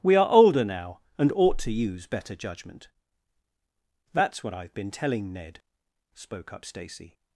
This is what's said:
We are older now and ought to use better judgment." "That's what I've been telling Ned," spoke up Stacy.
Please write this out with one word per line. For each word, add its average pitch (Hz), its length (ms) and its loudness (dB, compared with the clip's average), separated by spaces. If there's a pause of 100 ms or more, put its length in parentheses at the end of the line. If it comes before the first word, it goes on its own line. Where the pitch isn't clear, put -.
We 185 120 6
are 196 140 4
older 190 360 8
now 90 360 -8 (160)
and 143 160 4
ought 185 260 2
to 123 120 -4
use 104 360 -4
better 104 280 -8
judgment." - 540 -14 (1200)
"That's - 300 -2
what 107 100 -8
I've 90 200 -12
been 101 180 -8
telling 113 400 -6
Ned," 85 300 -16 (520)
spoke - 380 -16
up - 140 -16
Stacy. 87 520 -18 (180)